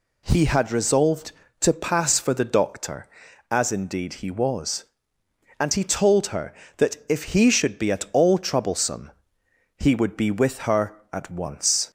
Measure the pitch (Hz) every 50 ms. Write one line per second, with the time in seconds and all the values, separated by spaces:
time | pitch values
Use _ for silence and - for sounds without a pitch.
0 | _ _ _ _ _ - - 175 156 - 135 139 123 - 117 117 104 - 135 135
1 | 147 160 160 156 - - _ _ _ _ _ _ - 175 160 160 - - 170 170
2 | 165 143 - - - - 127 120 120 117 - 107 92 - - - - - 71 65
3 | - _ _ - - - - _ _ _ 117 123 123 120 113 98 95 90 98 92
4 | 90 87 - - - 95 90 104 123 135 127 92 78 - - - - _ _ _
5 | _ _ _ _ _ _ _ _ _ _ _ _ 143 147 - 196 185 - - -
6 | 202 202 202 202 - - - 92 73 - - - - - _ - - - - -
7 | - - 156 151 - - - 190 226 247 - - - 120 101 - 113 104 98 95
8 | - - - 131 165 180 190 180 185 - - 131 107 101 85 - - - 71 58
9 | 67 - _ _ _ _ _ _ _ _ _ _ _ _ _ _ - - - 107
10 | 226 208 208 - 113 107 101 98 131 131 - - - 120 110 107 107 104 - _
11 | _ _ - 98 - - 87 87 87 76 71 69 - - - - - -